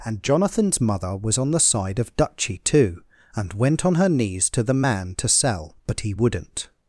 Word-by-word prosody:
And 110 -4 -8
Jonathan's 190 - +1
mother 100 -4 -2
was 110 +4 -1
on 130 +3 -1
the 170 - +1
side 100 -9 +3
of 120 -1 -5
Duchy, 125 -9 -2
too, 105 - +2 0.3
and 105 -4 -6
went 135 - 0
on 180 -1 +3
her 190 +3 +3
knees 105 - +1
to 120 - -1
the 130 - 0
man 110 -9 -1
to 75 - -3
sell; - - +2
but - - -5
he 105 - -5
wouldn't. 115 +5 -3
120 Hz, 200 wpm, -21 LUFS, 95-150 Hz, 0.3 s, side